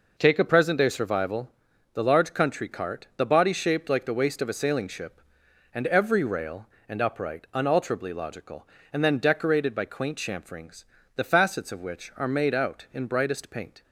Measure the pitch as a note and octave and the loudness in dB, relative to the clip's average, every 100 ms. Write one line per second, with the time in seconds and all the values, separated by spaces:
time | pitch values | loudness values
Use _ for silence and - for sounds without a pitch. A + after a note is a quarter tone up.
0 | _ _ D3+ D3+ C#3+ E3 D#3+ D3 C3+ - | _ _ 4 4 4 4 4 2 2 2
1 | G#2 G2+ F#2+ A2 B2+ _ _ _ _ - | -2 0 0 -4 -8 _ _ _ _ -2
2 | A2+ D3+ E3+ - D3+ - A2 - F2 - | 4 4 2 0 0 0 -10 -6 -6 -8
3 | - - A#2+ D#3 F3+ F3+ E3+ D#3+ - C3 | -14 -6 4 4 4 0 0 -2 0 -2
4 | - A#2 C#3 - A#2 G#2 C#3+ C#3+ F#2+ - | 0 0 0 -2 -6 -2 0 0 -4 -10
5 | E2 _ _ _ _ _ _ A#2+ B2 F3+ | -12 _ _ _ _ _ _ -6 0 2
6 | G#3+ A3 B2+ F2+ D#2+ F2+ A2 _ - G#2+ | 2 0 0 -2 -6 -10 -16 _ -10 -2
7 | A#2 - F2 D#2+ - C3 C#3 E3+ - G#2 | -2 -2 -8 -8 -6 -2 2 2 0 -6
8 | F#2 E2+ D#2+ F2 - D2 _ - - D3 | -4 -6 -8 -10 -16 -18 _ -20 -10 -2
9 | D#3 C#3 D3 D#3 D#3+ D3+ C#3 A2 G2 - | 0 4 2 2 2 2 0 -4 -6 -4
10 | C3+ D3+ - F#2 - E2+ E2 - - _ | -6 -4 -6 -8 -10 -14 -14 -20 -20 _
11 | _ - B2+ E3+ F#3+ - - F#2+ F2+ E2+ | _ -8 2 4 4 -2 -8 -8 -8 -8
12 | - - C3 C#3 D3 B2+ A#2+ - - C3+ | -12 -6 -4 0 0 0 -4 -6 -14 -10
13 | A#2+ B2+ C#3 C#3 - A#2+ F2+ - _ | -4 -2 0 -4 -6 -12 -12 -16 _